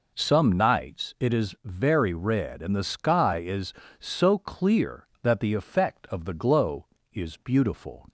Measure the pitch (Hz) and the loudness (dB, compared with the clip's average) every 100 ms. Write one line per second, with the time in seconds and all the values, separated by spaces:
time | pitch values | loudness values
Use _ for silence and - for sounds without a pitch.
0 | _ - - 151 143 90 110 98 67 - | _ -10 2 4 4 4 2 2 -2 -12
1 | - - 123 113 104 - - 90 135 160 | -14 -4 0 0 -2 -6 -14 -2 2 2
2 | 107 85 98 110 69 60 82 101 98 - | 2 -2 -2 -2 -2 -6 -2 -2 -2 -4
3 | - 175 123 85 85 98 92 - - - | 0 2 2 0 -4 -6 -6 -12 -20 -20
4 | - - 180 202 - - 190 220 85 - | -14 2 2 2 -4 -2 2 2 0 -6
5 | _ _ 120 113 107 104 - - 185 _ | _ _ 0 2 0 -2 -2 -2 -2 _
6 | - 95 85 80 117 151 95 73 - _ | -10 -8 -6 -4 2 2 2 -4 -12 _
7 | _ - 85 - - 135 120 - 73 58 | _ -8 -8 -10 -2 0 0 -4 -12 -16
8 | - | -20